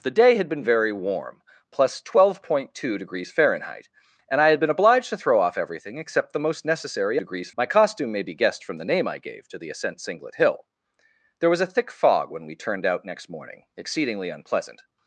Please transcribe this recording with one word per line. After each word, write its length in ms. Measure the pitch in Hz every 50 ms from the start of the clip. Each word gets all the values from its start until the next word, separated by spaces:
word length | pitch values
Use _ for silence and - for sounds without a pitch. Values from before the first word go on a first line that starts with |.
| -
The 80 | 135
day 240 | 127 214 240 254 240
had 140 | 208 190 147
been 140 | 160 147 117
very 280 | 110 117 113 110 110
warm, 520 | 104 98 90 98 95 82 69 62 57 _ _ _ _ _ _ _
plus 320 | - - 135 127 - -
twelve 400 | _ - - - 190 202 185 -
point 320 | _ - 160 139 131 - _
two 240 | - - 127 104
degrees 340 | 95 92 - 92 90 90 -
Fahrenheit, 560 | - - 156 127 92 78 - 78 58 57 - _ _ _ _ _ _ _ _ _
and 100 | 135 139
I 80 | 151 156
had 100 | 156 143
been 120 | 170 170
obliged 380 | 151 - 196 220 247 254 - -
to 80 | 226
throw 220 | 190 - 147 120 104
off 200 | 90 87 - 98
everything 400 | 85 78 85 78 _ 101 113 151
except 340 | 160 - - 143 - _ -
the 60 | 156
most 260 | 147 160 156 - -
necessary 540 | 151 160 - - 135 - 113 98 101 117
degrees. 340 | 143 92 - 92 92 90 - _
My 80 | - 123
costume 460 | - - 208 214 202 - - 147 117
may 140 | 107 101 95
be 100 | - -
guessed 300 | - 117 104 - - -
from 140 | - 90 78
the 60 | 82
name 220 | 107 160 185 135
I 140 | 92 78 71
gave 260 | _ - 57 53 _ _
to 100 | - -
the 120 | 90 -
ascent 300 | - - - 98 82 -
Singlet 340 | - 107 90 78 71 57 -
Hill. 320 | - 160 117 73 - _ _ _ _ _ _ _ _ _ _ _ _ _ _ _ _
There 120 | 165 170
was 100 | 175 170
a 80 | 190 185
thick 240 | _ 247 240 -
fog 400 | - - - 139 101 82 71 -
when 140 | 78 80 80
we 100 | 78 80
turned 280 | - - 113 104 95 87
out 200 | 92 90 85 -
next 240 | 95 87 - - _
morning, 380 | 85 78 - - - - _ _ _
exceedingly 520 | - 87 - - 165 147 123 107 98 92 87
unpleasant. 540 | 78 76 80 _ 120 92 - - 58 _ _ _ _ _ _